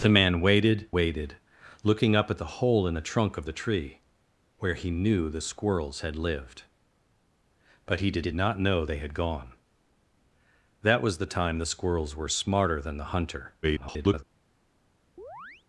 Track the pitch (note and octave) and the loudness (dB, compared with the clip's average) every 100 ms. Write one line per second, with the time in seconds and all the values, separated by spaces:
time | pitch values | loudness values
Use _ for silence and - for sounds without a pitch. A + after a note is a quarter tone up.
0 | A2+ G#2 F#2 F2 F#2 G#2 A2 G#2+ - F2+ | 8 8 6 4 4 6 4 0 0 0
1 | E2+ D#2 C#2+ - _ _ - - G#2 G#2+ | 0 -2 -10 -12 _ _ -20 -4 0 2
2 | A2+ G#2+ G#2 G2 E2+ - B2+ A2+ F2+ E2 | 4 4 2 -4 -6 -2 2 2 2 -2
3 | D#2 A#2+ G2+ - D#2 - - G2 C#2+ - | -2 0 0 -2 -10 -8 -2 -2 -4 -14
4 | _ _ _ _ _ _ G2 E2 F#2 E2+ | _ _ _ _ _ _ -4 -2 -4 0
5 | G#2 G2+ D#2+ D#2 - - G#2 F#2 C#2+ - | 2 2 0 -4 -10 -4 0 0 -2 -6
6 | E2 D2+ E2+ D2 C2+ - - _ _ _ | -8 -2 -2 -2 -8 -20 -20 _ _ _
7 | _ _ _ _ _ _ _ _ - F2+ | _ _ _ _ _ _ _ _ -4 0
8 | G2 E2+ F2 E2 G2+ F#2+ F#2+ F2+ D#2 D2 | 0 0 -2 0 0 2 2 2 0 -4
9 | C#2+ D2 E2+ D2+ B1+ - _ _ _ _ | -6 -4 -4 -4 -10 -20 _ _ _ _
10 | _ _ _ _ _ _ _ _ G#2+ B2 | _ _ _ _ _ _ _ _ 4 4
11 | A#2+ E2+ F#2 - F2 E2 D#2+ - F#2 E2+ | 2 -2 -4 -2 -2 -2 -4 -4 -2 -2
12 | D2+ D2 D2+ - - G2 F#2+ D#2 D2+ D2 | -4 -6 -6 -4 0 2 2 0 -4 -8
13 | C#2+ F2+ E2 C#2 - _ D#2+ D2+ C#2+ D2+ | -4 -4 -4 -8 -14 _ -2 -2 -4 0
14 | D2+ C#2+ - _ _ _ _ _ _ _ | 0 0 -6 _ _ _ _ _ _ _
15 | _ - A#4+ G#5+ - C6+ | _ -20 -18 -16 -18 -20